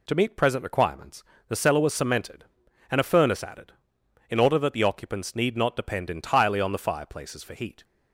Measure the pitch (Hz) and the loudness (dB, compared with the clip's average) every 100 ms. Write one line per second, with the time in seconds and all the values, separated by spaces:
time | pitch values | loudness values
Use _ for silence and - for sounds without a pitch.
0 | - 156 214 - 139 127 - - 101 67 | -2 0 0 2 0 2 -4 0 0 0
1 | 71 - _ _ _ 113 151 147 151 - | -18 -20 _ _ _ 0 2 4 2 0
2 | 127 123 - - - _ _ _ _ 131 | -2 -2 -4 -20 -20 _ _ _ _ -2
3 | - 175 139 98 - - - _ _ _ | 4 4 4 0 -6 -14 -20 _ _ _
4 | _ _ _ 113 127 151 143 113 104 - | _ _ _ 4 4 4 0 2 0 0
5 | - 101 - 117 123 117 117 - - 101 | -8 -8 -6 -2 -2 0 -2 -2 -6 -6
6 | 90 82 - 135 104 101 95 98 - 76 | -6 -10 0 2 2 0 -2 -2 -4 -6
7 | 76 - 69 - - 87 117 - _ _ | -10 -14 -16 -18 -18 -12 -12 -12 _ _
8 | _ | _